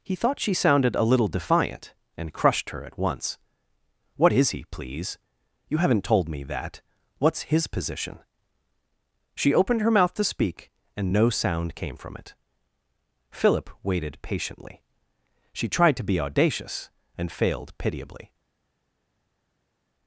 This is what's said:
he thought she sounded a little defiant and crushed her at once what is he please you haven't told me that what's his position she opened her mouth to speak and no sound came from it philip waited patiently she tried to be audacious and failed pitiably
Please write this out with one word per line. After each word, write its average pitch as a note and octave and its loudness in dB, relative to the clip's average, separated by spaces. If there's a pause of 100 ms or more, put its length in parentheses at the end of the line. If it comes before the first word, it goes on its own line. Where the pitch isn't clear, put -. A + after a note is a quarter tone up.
he F#3 -2
thought C4 -2
she G#3 -2
sounded C#3 4
a G#2 2
little A#2 4
defiant F#2+ -2 (240)
and E2 -6
crushed - 0
her C#2 -8
at - -14
once F#2 -2 (800)
what E3+ 4
is C3+ 4
he C#2 -8
please C#2+ -8 (520)
you D3+ 0
haven't C#3 2
told F#2+ 2
me D2 -6
that C#2 -8 (380)
what's - 2
his D#3+ 0
position - -6 (1160)
she - 2
opened G3 2
her A3 2
mouth G3 4
to G#3 -2
speak - -4 (260)
and F#2+ 0
no A2 6
sound E2+ -2
came C2 -6
from - -14
it - -16 (960)
philip C3+ 2 (140)
waited E2 -2
patiently - -8 (720)
she - -4
tried D#3+ 4
to A2+ -4
be F#2 2
audacious - -2 (260)
and F2 -4
failed D#2 -2
pitiably - -6 (1700)